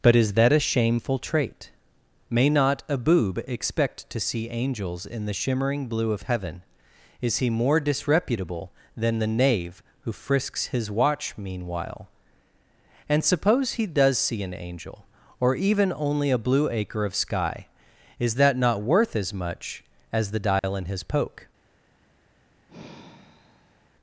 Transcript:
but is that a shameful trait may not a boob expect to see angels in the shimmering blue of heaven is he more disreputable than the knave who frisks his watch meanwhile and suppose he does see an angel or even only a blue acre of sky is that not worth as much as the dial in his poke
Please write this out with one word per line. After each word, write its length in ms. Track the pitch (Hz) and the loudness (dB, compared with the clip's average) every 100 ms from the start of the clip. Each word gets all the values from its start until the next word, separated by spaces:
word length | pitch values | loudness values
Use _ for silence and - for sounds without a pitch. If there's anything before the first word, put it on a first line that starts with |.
but 140 | 120 | 6
is 180 | 117 107 | 6 4
that 180 | 101 120 | 4 4
a 80 | 151 | 4
shameful 600 | - 135 117 117 - 135 | 2 0 2 0 -2 -4
trait 520 | - 156 131 - - _ _ _ _ _ _ | -2 -2 -2 -8 -20 _ _ _ _ _ _
may 200 | 117 139 | 2 4
not 340 | 147 135 139 - | 4 2 0 -2
a 100 | 135 | -2
boob 440 | 120 170 101 92 - | 4 4 4 -2 -6
expect 600 | 123 - - 139 - - | -6 -4 0 -2 -2 -10
to 100 | 117 | -6
see 300 | - 117 113 | -4 -4 -4
angels 560 | 117 131 110 92 87 | -2 -2 -2 -4 -6
in 200 | - 113 | -8 -6
the 80 | 104 | -4
shimmering 540 | 104 - 131 135 143 127 | -2 -2 0 -2 -2 -4
blue 240 | 113 113 | -2 0
of 120 | 104 | -2
heaven 380 | - 120 92 87 - _ _ _ _ _ | -2 -4 -4 -10 -18 _ _ _ _ _
is 160 | 123 - | -2 0
he 120 | 123 | 0
more 300 | 113 123 156 | 2 2 2
disreputable 920 | 147 139 - 160 - 110 90 85 90 _ _ - | 0 -2 2 0 2 -4 -4 -6 -10 _ _ -2
than 220 | 113 113 | 0 2
the 80 | 110 | 0
knave 560 | 110 135 104 87 90 _ _ | 2 2 2 -4 -12 _ _
who 100 | - | -8
frisks 560 | - - 139 - - - | -8 -2 -2 -2 -8 -4
his 220 | 123 104 | -4 -2
watch 460 | 104 135 147 - - | 0 2 0 -8 -8
meanwhile 720 | 98 92 87 87 - - 92 _ _ _ _ _ _ _ _ _ - | -8 -6 -4 -6 -6 -10 -16 _ _ _ _ _ _ _ _ _ -2
and 160 | 151 | 0
suppose 500 | - 175 202 254 262 | 2 2 4 2 0
he 120 | - | -4
does 320 | 214 143 135 131 | -2 4 4 2
see 240 | - 107 | -2 -4
an 140 | 95 | -4
angel 500 | 90 87 87 - - - _ - _ | -6 -8 -10 -12 -16 -20 _ -20 _
or 160 | 123 | 0
even 380 | 127 196 202 196 | 2 2 2 2
only 360 | - 147 147 143 | 0 -2 0 2
a 60 | 123 | 0
blue 320 | 110 135 151 | 2 2 2
acre 360 | 113 104 110 | 0 -2 -2
of 80 | 104 | -2
sky 540 | - - 101 87 - - _ _ _ - - | -2 -4 -2 -2 -4 -14 _ _ _ -20 -4
is 160 | 120 | -2
that 200 | 117 143 | 4 4
not 280 | 127 123 104 | 4 2 2
worth 320 | 107 180 226 | 2 2 2
as 180 | 107 95 | -2 -4
much 500 | 98 87 - - - _ _ _ | -4 -4 -6 -10 -14 _ _ _
as 160 | 113 104 | -2 0
the 100 | 107 | -2
dial 360 | 101 98 95 | 2 2 0
in 100 | 98 | -4
his 160 | 87 95 | -4 -6
poke 460 | - 147 120 - - _ _ _ _ _ _ _ _ _ _ _ _ - - - - - - _ _ _ _ _ _ _ | -2 -2 -2 -6 -20 _ _ _ _ _ _ _ _ _ _ _ _ -20 -20 -20 -20 -20 -20 _ _ _ _ _ _ _